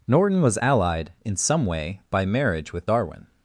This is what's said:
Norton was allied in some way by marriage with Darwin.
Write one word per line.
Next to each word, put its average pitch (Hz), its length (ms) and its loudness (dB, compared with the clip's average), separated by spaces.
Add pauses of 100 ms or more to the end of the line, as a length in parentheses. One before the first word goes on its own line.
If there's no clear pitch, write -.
Norton 185 340 4
was 117 200 2
allied 87 500 0 (140)
in 104 100 -4
some 147 320 0
way 85 340 -4 (100)
by 95 140 0
marriage 98 480 -2
with 107 140 -8
Darwin. 107 440 -2 (160)